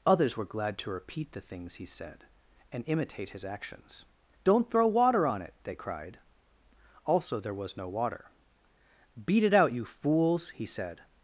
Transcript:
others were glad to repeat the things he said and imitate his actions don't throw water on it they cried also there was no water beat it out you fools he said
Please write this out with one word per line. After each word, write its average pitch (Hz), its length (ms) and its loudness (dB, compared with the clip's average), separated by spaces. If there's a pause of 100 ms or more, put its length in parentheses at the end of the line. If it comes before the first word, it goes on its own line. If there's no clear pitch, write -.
others 165 300 4
were 110 100 -4
glad 107 340 -4
to - 120 -8
repeat 143 400 -8
the 98 100 -10
things 90 340 -12
he 95 100 -12
said - 400 -12 (460)
and 123 160 -6
imitate 151 420 -4
his 98 160 -12
actions - 600 -12 (380)
don't 233 280 4
throw 226 160 4
water 226 400 4
on 104 160 -2
it - 120 -12 (100)
they 92 120 -8
cried 87 440 -10 (840)
also 156 340 0
there 101 140 -6
was 98 220 -6
no 95 120 -6
water 110 420 -4 (920)
beat 208 220 4
it 202 80 4
out 175 200 6
you 120 120 -4
fools 165 680 2
he - 160 -8
said 87 360 -8 (220)